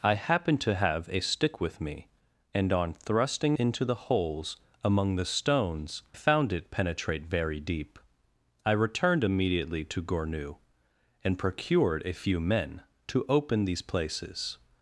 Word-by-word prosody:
I 105 0 +6
happened 165 +7 +2
to 110 - +2
have 85 -4 +1
a 95 - 0
stick 150 +11 +1
with 85 -2 -3
me, 75 -2 -8 0.5
and 95 -1 +2
on 90 -2 +1
thrusting 135 - +1
into 120 0 +1
the 125 -3 -3
holes 80 -2 0 0.3
among 100 -2 +3
the 90 0 -2
stones, 90 - 0
found 150 -5 +3
it 85 -4 -4
penetrate 80 -4 -2
very 80 -4 -1
deep. 75 -1 -5 0.7
I 105 - +5
returned 115 +11 +3
immediately 90 -5 +1
to 95 - -5
Gournou, 80 -4 -4 0.7
and 95 -1 0
procured 95 - +2
a 90 - -3
few 90 -2 -1
men, 90 -3 -1 0.2
to 130 - 0
open 135 -7 +3
these 90 -2 -1
places. 85 -5 -4
95 Hz, 145 wpm, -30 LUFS, 80-115 Hz, 0.7 s, I